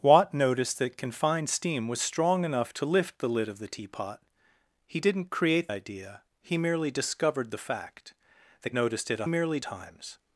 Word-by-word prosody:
Watt 155 +7 +9
noticed 130 -3 +2
that 125 -1 -2
confined 155 +5 0
steam 140 -11 0
was 120 0 -2
strong 180 +2 +3
enough 125 -8 -1
to 145 - -3
lift 175 +1 +2
the 130 - -1
lid 115 -2 0
of 105 -1 -9
the 105 - -9
teapot. 100 -1 -9 0.7
He 165 - -4
didn't 190 0 +1
create 170 -1 +3
idea, 100 0 -9 0.2
he 170 - -1
merely 165 -2 +1
discovered 135 -3 0
the - - -5
fact; - - -8 0.5
the - - -4
noticed 120 -1 0
it 110 -1 -1
a - - -3
merely 165 -2 +1
times. 125 - -11
140 Hz, 175 wpm, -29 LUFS, 115-165 Hz, 0.7 s, Watt